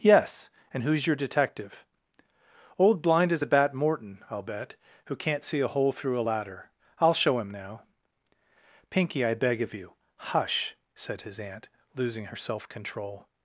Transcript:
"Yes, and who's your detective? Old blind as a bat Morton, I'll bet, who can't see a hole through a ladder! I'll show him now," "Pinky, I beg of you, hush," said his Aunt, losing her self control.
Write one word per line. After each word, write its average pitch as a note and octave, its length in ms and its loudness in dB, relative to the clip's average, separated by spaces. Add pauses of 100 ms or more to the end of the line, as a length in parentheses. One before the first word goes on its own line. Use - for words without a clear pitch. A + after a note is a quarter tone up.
"Yes, - 480 6 (240)
and C3 80 -2
who's D3 240 0
your D#3+ 100 2
detective? C3+ 720 -4 (920)
Old F#3 240 4
blind E3+ 280 4
as D3+ 120 0
a D3 60 0
bat C#3 280 4
Morton, C3 560 -4
I'll G#2 120 -6
bet, G#2+ 340 -10 (300)
who C3+ 100 -6
can't D3 260 -2
see - 160 -2
a C3 80 0
hole C#3 240 2
through B2+ 280 -4
a A2+ 100 0
ladder! G2+ 440 -4 (280)
I'll E3 160 6
show C3+ 240 2
him G2+ 120 -6
now," G2+ 340 -14 (1040)
"Pinky, E3 340 0
I A2+ 100 2
beg A#2+ 280 0
of G#2+ 100 -4
you, F#2 220 -14 (240)
hush," - 580 -2 (180)
said - 280 -8
his G#2 180 -12
Aunt, G2+ 300 -12 (240)
losing A2+ 320 -4
her G#2 100 -12
self - 320 -6
control. G#2 580 -12 (180)